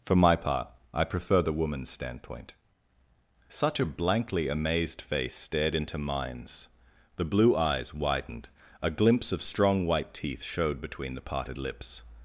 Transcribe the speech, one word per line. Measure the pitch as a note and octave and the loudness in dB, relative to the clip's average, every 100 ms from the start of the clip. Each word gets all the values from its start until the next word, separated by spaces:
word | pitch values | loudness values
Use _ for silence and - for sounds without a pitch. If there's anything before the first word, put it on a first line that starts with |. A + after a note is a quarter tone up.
For | - | 4
my | F#2 F2 | 6 6
part, | E2+ - C2 B1 - _ | 6 0 -4 -4 -14 _
I | - | -4
prefer | E2 F2+ - F#2+ | -2 -2 2 4
the | E2 | 4
woman's | D#2 D#2 C#2 B1 | 0 -2 -4 -8
standpoint." | - B1+ B1 - A#1+ - - _ _ _ _ _ _ _ _ _ | -8 -10 -10 -12 -14 -14 -20 _ _ _ _ _ _ _ _ _
Such | - D3+ D3+ | -2 -2 0
a | |
blankly | F2 C#2+ E2+ G#2+ A#2 F2+ C#2+ | -2 0 2 2 2 0 0
amazed | D2+ D#2 E2 D#2+ - | 0 2 2 0 -6
face | - D2 B1+ | -4 -2 -2
stared | - - D#2 D#2 | -6 -4 0 0
into | D#2 D2 D#2 | 0 -4 -4
mines! | C#2+ C#2 B1+ B1 C2 - - _ _ _ _ - | -4 -4 -4 -8 -10 -10 -10 _ _ _ _ -6
The | |
blue | E2 G2+ A#2 | 0 6 6
eyes | D#2+ D#2 C2+ B1 | 6 2 0 -4
widened, | D2+ C#2+ C2+ - A#1 - _ - - | -4 -2 -2 -4 -14 -14 _ -20 -6
a | E2+ | -4
glimpse | D#2 G#2+ A#2+ - | 4 4 6 2
of | F2 | 0
strong | - - G2+ G2 | 0 4 4 4
white | E2+ D#2+ - | 2 0 0
teeth | - D2 B1+ | -6 -6 -6
showed | - - D#2+ C2+ | -6 -2 0 -2
between | C#2+ - C2 | -8 -8 -8
the | B1+ | -8
parted | - C#2 B1+ C2 | -6 -6 -4 -6
lips. | C2 - - - - - | -6 -4 -4 -4 -8 -20